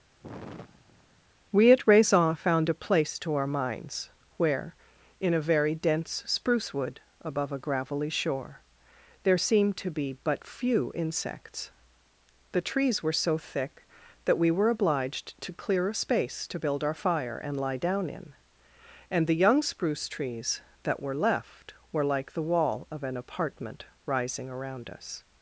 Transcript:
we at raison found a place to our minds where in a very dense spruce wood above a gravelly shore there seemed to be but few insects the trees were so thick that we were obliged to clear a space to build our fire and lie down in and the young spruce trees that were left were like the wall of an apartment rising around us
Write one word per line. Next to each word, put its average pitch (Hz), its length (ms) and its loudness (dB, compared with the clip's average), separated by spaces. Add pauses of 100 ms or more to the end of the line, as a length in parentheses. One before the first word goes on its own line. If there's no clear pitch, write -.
(1500)
we 220 200 8
at 254 160 6
raison 196 480 8
found 165 340 2
a 160 60 0
place 160 440 0
to 165 140 -4
our 139 140 0
minds 135 640 -6 (260)
where 151 380 0 (440)
in 175 140 0
a 165 80 2
very 151 320 2
dense 160 540 -2
spruce - 480 -2
wood 135 260 -4 (220)
above 143 280 -4
a 139 60 -4
gravelly 143 540 -4
shore 139 500 -6 (640)
there 185 160 4
seemed 202 400 4
to 180 120 -6
be 143 360 -4
but 151 180 0
few 226 500 0
insects - 760 -6 (800)
the 180 80 0
trees 269 420 0
were 156 120 -2
so 160 240 0
thick - 500 -6 (380)
that - 120 4
we 165 140 4
were 202 160 2
obliged 156 720 0
to - 140 -10
clear 185 340 -2
a 220 60 -4
space - 540 -2
to 170 120 -6
build 143 240 -2
our 151 100 0
fire 147 440 -2
and 143 200 -4
lie 135 200 -2
down 180 320 -2
in 123 240 -12 (760)
and 165 160 2
the 165 100 2
young 214 260 4
spruce - 480 -4
trees 123 500 -6 (240)
that - 180 -2
were 135 140 -4
left 170 580 -2 (200)
were 151 100 2
like 139 300 0
the 165 80 -2
wall 156 500 0
of 143 120 -8
an 131 120 -4
apartment - 680 -6 (200)
rising 131 440 -4
around 131 400 -8
us - 340 -14 (180)